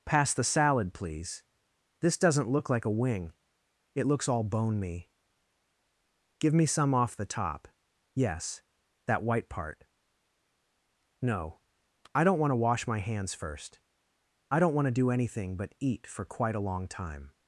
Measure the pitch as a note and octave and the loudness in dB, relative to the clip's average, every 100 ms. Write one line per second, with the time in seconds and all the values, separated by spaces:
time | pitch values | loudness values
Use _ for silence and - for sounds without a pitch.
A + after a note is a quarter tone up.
0 | - D3+ C#3+ - B2 D#3+ D3 C3 F#2+ - | 2 2 2 0 0 4 4 4 0 -4
1 | F2+ D#2 F2 - _ _ _ _ _ _ | -8 -6 -8 -12 _ _ _ _ _ _
2 | E3+ - F3+ C#3+ A2+ C#3 - A#2+ A2+ G#2+ | -2 4 4 4 2 0 2 0 2 0
3 | B2+ G#2 E2 - _ _ _ _ _ C#3 | 0 -2 -6 -12 _ _ _ _ _ -2
4 | B2+ C#3+ - A#2+ A2 A2 A2 G#2+ F#2+ F2 | 0 0 0 0 0 0 0 0 -2 -8
5 | - _ _ _ _ _ _ _ _ _ | -12 _ _ _ _ _ _ _ _ _
6 | _ _ _ _ D#3 D#3+ D#3 - C#3+ B2+ | _ _ _ _ 2 4 4 2 2 2
7 | A#2+ - G2+ - F2+ D2 - _ _ _ | 0 -4 -8 -4 -4 -6 -14 _ _ _
8 | _ - A#2+ D#2+ - - _ _ _ _ | _ -2 -2 -2 -8 -12 _ _ _ _
9 | - G#2+ A2+ A2+ - - D#2 - _ _ | -2 -2 0 -2 -2 -10 -10 -12 _ _
10 | _ _ _ _ _ _ _ _ _ _ | _ _ _ _ _ _ _ _ _ _
11 | _ _ B2 G2+ D#2 - _ _ _ _ | _ _ -2 -2 -6 -12 _ _ _ _
12 | - C#3 E3+ F3 D3 B2 A#2 A#2+ - A2 | -4 2 4 4 2 2 2 0 -2 -4
13 | F#2+ G#2+ F#2+ - D#2+ D2+ - - _ _ | -2 -4 -6 -8 -10 -10 -14 -20 _ _
14 | _ _ _ _ _ D3 F3 D3 C#3+ B2 | _ _ _ _ _ 2 4 4 2 2
15 | B2+ B2 A#2+ A#2 F#2 F#2 G2 _ C#3 A2+ | 2 2 0 -4 -6 -6 -8 _ -4 -4
16 | - - G2 - A2+ G#2+ G2+ F#2 F#2 - | -8 -12 -10 -4 -2 -2 -2 -4 -6 -8
17 | F2 D2 C#2+ _ | -10 -10 -16 _